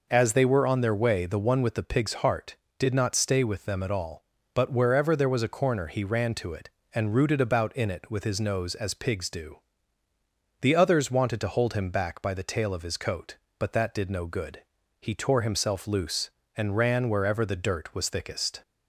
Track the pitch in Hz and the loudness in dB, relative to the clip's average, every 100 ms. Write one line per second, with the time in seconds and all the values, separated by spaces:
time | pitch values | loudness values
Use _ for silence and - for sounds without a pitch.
0 | _ 120 120 131 127 139 127 131 120 104 | _ 4 6 4 6 4 4 2 2 2
1 | 120 98 90 101 107 131 120 - - 127 | 2 2 0 0 2 2 2 -2 -2 -2
2 | 110 - 135 87 - - _ _ 131 131 | -2 0 0 0 -8 -20 _ _ 0 2
3 | 123 - - 131 120 98 - 95 95 101 | 0 -2 0 2 2 -2 -4 -4 -2 -4
4 | 80 76 _ _ _ - 131 123 123 131 | -4 -12 _ _ _ -2 0 2 4 4
5 | 147 151 135 127 110 - 135 113 82 - | 2 2 2 2 -2 -2 -2 0 -4 -4
6 | 98 113 120 113 92 78 - _ _ 117 | -2 0 0 -2 -6 -10 -14 _ _ -2
7 | 107 113 147 147 120 120 110 - 107 87 | 2 2 4 2 2 2 0 -2 -2 -4
8 | - 107 113 101 107 95 87 - 101 - | -6 -4 -2 -2 -2 -2 -4 -6 -6 -4
9 | - 104 87 87 76 - _ _ _ _ | -4 -4 -6 -10 -12 -18 _ _ _ _
10 | _ _ _ _ _ _ 127 160 185 165 | _ _ _ _ _ _ 2 6 6 4
11 | 123 127 123 110 104 - 120 107 92 95 | 2 0 0 0 -2 0 0 0 -2 -2
12 | 87 - 101 95 - - 107 90 85 - | -4 -4 -6 -4 -4 -2 -2 -4 -6 -6
13 | - 87 - - _ _ 104 113 113 - | -4 -4 -8 -20 _ _ -2 0 0 -2
14 | 95 92 85 95 76 - _ _ _ _ | -2 -4 -4 -6 -8 -12 _ _ _ _
15 | - 104 - 135 110 101 113 98 - 101 | -8 -4 2 2 2 -2 -2 -2 -2 -2
16 | 82 - - _ _ - 104 101 120 123 | -2 -6 -6 _ _ -6 -2 0 2 2
17 | 123 101 98 107 107 95 104 85 - 95 | 0 0 0 0 -2 -2 -2 -2 -4 -6
18 | - - - - - - _ _ | -4 -4 -6 -6 -6 -6 _ _